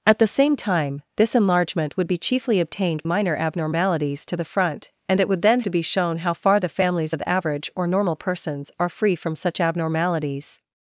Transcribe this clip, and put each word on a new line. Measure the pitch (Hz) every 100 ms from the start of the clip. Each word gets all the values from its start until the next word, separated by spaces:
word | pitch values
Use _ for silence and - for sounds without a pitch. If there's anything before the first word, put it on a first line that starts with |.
At | - 214
the | 214
same | - 294
time | 294 - 175 143 143 _
this | - 226
enlargement | 247 196 180 175 175 156
would | - 170
be | 175
chiefly | - 254 - 196
obtained | 165 - 185 156 165
minor | 180 196 147
abnormalities | 160 170 156 165 190 165 147 143 -
to | 165
the | 165
front, | - 170 147 - _ -
and | 190
it | 190
would | 190
then | 208 247
to | 220
be | 170
shown | 165 196 175 165
how | 175
far | 170 196 202
the | 180
families | - 180 175 160
of | 147 -
average | 180 165 147 -
or | - 175
normal | 190 202
persons | 156 - 180 - 143 143 -
are | 175
free | - 214
from | 175 165
such | 156 180 -
abnormalities. | 170 165 160 160 175 170 147 139 - - _ _